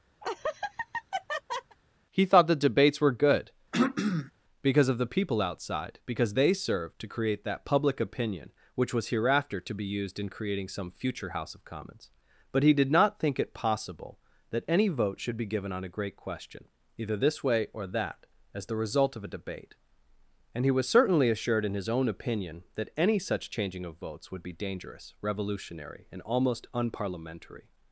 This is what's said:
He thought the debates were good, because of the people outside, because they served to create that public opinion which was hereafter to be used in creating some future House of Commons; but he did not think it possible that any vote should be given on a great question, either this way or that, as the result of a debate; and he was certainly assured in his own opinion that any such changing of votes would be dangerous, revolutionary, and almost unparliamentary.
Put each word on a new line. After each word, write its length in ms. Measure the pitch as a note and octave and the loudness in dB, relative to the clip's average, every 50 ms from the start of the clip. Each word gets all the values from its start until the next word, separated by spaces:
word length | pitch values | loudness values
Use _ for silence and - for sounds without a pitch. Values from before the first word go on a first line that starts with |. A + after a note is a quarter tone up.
| _ _ _ _ - B4+ G4+ - - D5+ D5 - G#5 G5+ _ - A#5 _ - A#5 _ _ F#5+ F#5 F#5 _ D5+ - _ _ A#4+ B4+ - _ - _ _ _ _ _ _ _ | _ _ _ _ -8 -8 -8 -4 -4 -6 -4 -4 -10 -10 _ -10 -10 _ -8 -12 _ _ -6 -6 -4 _ -8 -8 _ _ -8 -8 -8 _ -20 _ _ _ _ _ _ _
He 140 | _ - F#3+ | _ 0 4
thought 220 | F#3 G3+ F3+ E3 | 8 8 8 8
the 80 | D#3 E3+ | 6 2
debates 440 | C#3+ C#3+ C3+ G#2+ C#3 C#3+ D3+ D3 - | 4 4 2 6 6 6 6 4 4
were 120 | D3+ C#3+ | 2 2
good, 400 | B2 G#2+ D3 D3 C3 E2 - - _ _ _ _ - - B3+ C4+ - - G3 G#3 F#3 D#3+ C3+ - _ _ _ _ _ _ - | 4 4 4 4 4 4 0 -6 _ _ _ _ 2 2 2 2 2 -2 -2 0 -2 -2 -4 -6 _ _ _ _ _ _ 0
because 260 | - B2 D3 C#3 B2+ | 4 6 6 4 4
of 80 | B2+ | 2
the 100 | A#2 B2 | 0 -2
people 340 | - - F#3+ G3+ - C3 G#2+ | 0 0 -2 0 2 0 0
outside, 580 | G2 F2 E2 - - - G2 D#2 E2 - - - _ | 0 -2 -4 -8 -6 -6 -4 -4 -6 -8 -12 -14 _
because 280 | - A#2+ - B2 G#2 | -6 0 0 0 2
they 220 | G2+ B2+ C#3 E3 G3 | 4 2 4 4 2
served 460 | - - - G#2 F2+ E2 E2 _ _ | 0 0 -2 0 0 -2 -6 _ _
to 80 | - | -12
create 360 | G#2 - - A2+ A2 G#2 G2+ _ | -8 -4 -2 0 0 0 -2 _
that 240 | A2 F#2 - _ | -6 -6 -6 _
public 340 | - C#3+ C#3+ C#3+ C#3+ B2+ - | 2 2 4 4 2 2 0
opinion 520 | D3 - - - A#2+ A2+ G2 D#2+ C2+ A#1+ _ _ _ _ _ | -4 -4 -2 -4 -4 -4 -4 -6 -10 -16 _ _ _ _ _
which 180 | - B2+ A#2 - | -2 0 0 0
was 140 | A#2+ G#2+ | -2 -2
hereafter 520 | - B2 A2 A2 B2 C#3 C#3+ C#3 _ G#2 F#2 | 0 -2 0 2 2 2 2 0 _ -8 -8
to 140 | - - A2 | -6 -6 -6
be 120 | G2+ G#2 | -6 -4
used 340 | G2 G2+ G2+ G2+ F#2+ - - | -2 -2 -2 -4 -4 -4 -6
in 100 | G2+ G2 | -6 -6
creating 380 | - - A2+ G2+ G2+ G2 F#2+ | -6 -6 -4 -4 -4 -4 -4
some 240 | F2+ - - F#2 F2+ | -6 -6 -8 -8 -8
future 380 | - _ - B2+ B2 - G#2 F2 | -8 _ -6 -6 -4 -4 -10 -6
House 260 | - E2+ D#2+ - - | -6 -6 -8 -8 -12
of 100 | - _ | -20 _
Commons; 460 | - F2 D#2 D2 - - - - _ _ _ _ _ _ _ _ _ | -12 -12 -12 -12 -12 -16 -18 -20 _ _ _ _ _ _ _ _ _
but 120 | - C3+ C#3 | 0 4 6
he 100 | D3+ D3 | 6 6
did 180 | C#3 C#3 C3+ | 6 4 4
not 280 | D3 E3+ G3 G3+ - _ | 6 6 6 4 2 _
think 200 | - D3+ C3 - | -2 0 0 0
it 140 | - - _ | -4 -4 _
possible 680 | - - A2+ A2 - - - E2 - - - - _ _ _ _ _ _ _ | -2 0 0 0 0 -2 -12 -12 -12 -14 -14 -16 _ _ _ _ _ _ _
that 120 | - A#2+ - | -4 -4 -2
any 200 | - E3 F#3 A3 | 2 2 2 4
vote 320 | G3+ D#3 B2 A2 G2 G2 - | 2 2 2 0 0 0 -4
should 180 | - B2 A#2 | -6 -6 -4
be 80 | A2 A2+ | -4 -2
given 260 | G2+ G#2+ G#2 F#2+ G2+ | -2 -2 -2 -2 -2
on 120 | F#2 F#2 F#2+ | -6 -6 -6
a 60 | F2+ | -6
great 260 | - - G2+ G2+ - | -4 -4 -4 -4 -6
question, 500 | - - F#2+ F2 - - _ - - - _ _ _ _ _ _ | -10 -10 -10 -8 -8 -12 _ -16 -18 -18 _ _ _ _ _ _
either 200 | - A2+ G2 A2 | -8 -4 -4 -2
this 260 | G2+ B2 D3 D#3 - - | 2 2 0 0 0 0
way 240 | C3 A#2+ A2+ G#2+ - - | 2 2 2 0 -2 -6
or 140 | A2 G2+ | -8 -8
that, 380 | F2+ F#2 A2+ G2+ E2+ - _ - _ _ _ _ _ - | -4 -4 -4 -4 -4 -8 _ -18 _ _ _ _ _ -10
as 120 | G2+ G2 | -10 -6
the 80 | - A2+ | -4 -4
result 400 | A2 A2+ G#2+ A2+ C#3 C3+ C3 - | -2 -2 0 2 2 2 2 0
of 80 | A2+ G2 | -8 -10
a 40 | |
debate; 480 | F2 G2 E2+ - F#2 E2 - - _ - _ _ _ _ _ _ _ - _ - _ _ _ _ _ _ | -8 -10 -10 -8 -8 -10 -10 -12 _ -20 _ _ _ _ _ _ _ -20 _ -20 _ _ _ _ _ _
and 120 | A#2+ C3 | 0 2
he 60 | C3+ | 2
was 160 | C3 C3 B2+ | 2 2 0
certainly 420 | - - A#3 C4 F#3+ F#3 D#3 C3 A#2 | 6 6 6 6 6 4 4 6 4
assured 360 | A2 - - A#2+ A2+ A2 G#2 | 2 2 0 2 2 2 2
in 80 | G2+ G2 | 0 -2
his 160 | G2+ F#2 A2 | -2 -2 0
own 180 | A#2 B2+ C3+ | 0 2 0
opinion 560 | A#2+ G2+ - - A#2+ A#2 G#2 F#2+ E2 D#2 F2 - _ _ | 0 -2 -2 -4 -2 -2 -2 -4 -6 -8 -12 -16 _ _
that 160 | - G#2+ - _ | -6 -6 -6 _
any 220 | - E3 G#3+ A3 | 0 2 2 2
such 320 | G3 - - A2+ G2 - - | 0 0 -2 -2 -2 -4 -6
changing 360 | - - G#2 F#2+ F2 F2+ F2+ | -4 -4 -4 -4 -4 -6 -8
of 120 | E2+ D#2+ | -8 -8
votes 340 | - F#2 D#2+ D#2 D#2+ - - | -8 -10 -10 -10 -10 -12 -12
would 120 | F#2+ F2+ E2 | -12 -10 -8
be 100 | F2+ E2+ | -10 -8
dangerous, 600 | - G2+ G2 F#2+ F2+ - - B1 - - - _ _ | -6 -6 -6 -6 -6 -10 -12 -14 -16 -18 -20 _ _
revolutionary, 840 | - G#2+ G2+ G2+ G2+ G2+ G#2 G2 - - F2 D#2+ D2 D2 E2+ - - _ | -4 -4 -2 -2 -2 -4 -4 -6 -8 -12 -12 -12 -12 -12 -14 -16 -16 _
and 100 | F#2 F#2 | -14 -12
almost 460 | - - A#2 B2+ C3 B2+ A#2 - - - - | -6 -2 0 2 2 2 0 -2 -8 -6 -4
unparliamentary. 960 | A#2+ A#2+ A#2 - - G#2+ G2 F#2 E2 E2 E2 E2 E2+ - - - - _ _ _ _ _ _ | -4 -2 -2 -4 -4 -6 -6 -6 -8 -10 -12 -12 -14 -16 -16 -18 -20 _ _ _ _ _ _